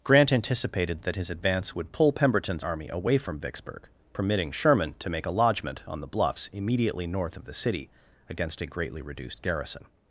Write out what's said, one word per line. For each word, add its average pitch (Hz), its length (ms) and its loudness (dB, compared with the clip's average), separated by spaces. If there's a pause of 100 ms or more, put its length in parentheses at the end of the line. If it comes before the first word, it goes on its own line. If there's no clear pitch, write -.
Grant 139 300 8
anticipated 92 680 0
that 87 120 -2
his 92 140 -4
advance 92 460 -2
would 82 160 -6
pull 151 200 4
Pemberton's 107 540 0
army 80 260 -6
away 101 280 0
from 85 220 -4
Vicksburg, - 500 -10 (240)
permitting 95 400 0
Sherman 98 460 4
to - 100 -4
make 82 180 -2
a 90 40 -2
lodgment 98 560 0
on 85 140 -6
the 71 60 -10
bluffs 82 460 0
immediately 101 540 0
north 87 300 -4
of 64 100 -14
the - 80 -10
city 90 340 -2 (400)
against 85 320 -4
a 85 60 -4
greatly 76 340 -6
reduced 69 400 -10
garrison. 82 440 -2 (260)